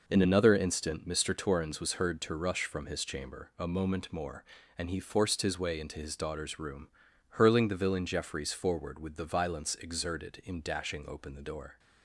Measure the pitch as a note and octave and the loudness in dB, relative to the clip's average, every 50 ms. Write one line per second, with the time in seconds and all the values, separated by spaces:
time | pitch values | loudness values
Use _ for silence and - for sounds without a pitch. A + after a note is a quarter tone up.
0 | _ _ - G2 F#2 F2+ F#2 G2+ G#2+ A2+ G2+ G2 F#2 F#2 - - - E2 D#2 D#2+ | _ _ 6 6 8 8 8 8 8 8 8 8 4 0 0 -2 -2 -4 -6 -4
1 | - E2+ F2 - - - F#2 - - G#2 F#2+ E2+ D#2+ D2+ C#2+ - F2 - - - | -6 -2 0 0 2 0 0 0 2 2 2 2 2 -2 -4 -4 -4 -4 -2 0
2 | F#2 F2 E2 E2 - - E2 D#2 E2+ F2+ F2+ - - - - D#2 C#2+ D#2 - - | 0 0 0 -4 -6 -6 -4 -2 -2 -2 -2 -2 -4 -4 -6 -8 -6 -6 -6 -6
3 | - - - C2+ C2+ C2 - - - - _ - F2+ F2 F2 F#2+ F#2+ F#2+ F#2+ F2+ | -6 -6 -6 -8 -8 -10 -12 -14 -16 -16 _ -6 -4 -2 0 0 2 2 0 -2
4 | - - - E2 D2 C2+ C2 - - - - - - _ _ - E2+ E2+ F#2 F#2 | -4 -6 -8 -6 -6 -6 -8 -12 -16 -18 -20 -20 -20 _ _ -8 -6 -4 -4 -4
5 | - - - G#2+ G#2+ - - - - G2 F2 E2 F#2 F2 E2 D#2 D#2 D#2 - D#2+ | -6 0 4 4 4 4 2 2 2 0 0 0 0 -2 -2 -2 -6 -8 -8 -8
6 | D2+ D2+ - - E2+ D#2 D#2 D2+ D2+ C#2+ - - D#2+ D2 C#2 C#2+ - - _ _ | -6 -8 -4 -4 -4 -4 -4 -4 -6 -8 -8 -6 -8 -8 -8 -10 -14 -16 _ _
7 | - _ _ _ _ _ - - A2+ A2 A2+ A#2+ A#2 G#2 G2 F2 F#2+ F#2+ F#2+ F#2 | -20 _ _ _ _ _ 4 6 8 8 8 8 4 2 2 2 2 2 2 2
8 | F#2 - F#2+ E2+ E2 - - D#2 D2+ - - - - F#2 F2 D#2+ C#2+ C#2 C2+ D#2 | 0 0 -2 -2 -2 -2 -6 -4 -4 -4 -4 0 0 0 0 0 -4 -8 -10 -8
9 | D#2 D#2 D2+ - E2 D2+ - F2 F2 F2+ E2+ D2+ D2 - - - - E2 E2+ E2 | -10 -8 -6 -8 -6 0 0 2 2 2 -2 -4 -4 -6 -6 -6 -8 -6 -4 -4
10 | - F2 E2 D#2 E2+ E2+ - - - - F2 D#2+ D#2 - D#2 D2+ - - - - | -2 -2 -4 -4 -6 -10 -14 -14 -10 -8 -8 -6 -4 -4 -4 -4 -4 -6 -6 -6
11 | D2 C#2+ C#2 - - C#2+ C#2 C#2+ C#2+ D2+ D#2 D2+ C2 - - _ _ _ _ _ | -8 -10 -12 -10 -10 -12 -12 -10 -10 -8 -8 -8 -10 -12 -18 _ _ _ _ _